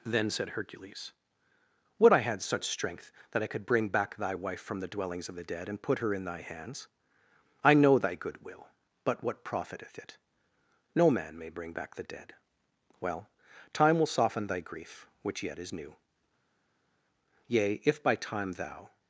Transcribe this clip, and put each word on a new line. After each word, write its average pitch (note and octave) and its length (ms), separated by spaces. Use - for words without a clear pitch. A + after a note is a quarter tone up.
Then A2 240
said F#2+ 200
Hercules: - 640
"Would A3 120
I E3 80
had A2 220
such - 240
strength - 460
that G#2+ 100
I G#2+ 40
could G#2 200
bring A2 220
back G2+ 280
thy F#2+ 160
wife F#2 280
from G2+ 200
the F#2 80
dwellings F2+ 400
of F#2 80
the F2 80
dead, F2 240
and G#2 140
put C3+ 160
her G#2+ 160
in F#2+ 100
thy F2 160
hands." E2 480
"I D3 120
know C#3+ 240
thy F#2+ 160
good - 280
will, - 260
but A#2+ 180
what A#2 220
profiteth - 540
it? - 180
No E3 160
man D#2+ 260
may E2 140
bring E2 240
back E2 220
the - 60
dead." - 320
"Well, F2+ 300
time D#3 240
will D#3+ 80
soften A2+ 400
thy F#2 140
grief, - 460
which - 220
yet E2+ 160
is F2+ 120
new." D#2 260
"Yea, G#2+ 380
if D3 180
by B2 120
time G2+ 360
thou E2 380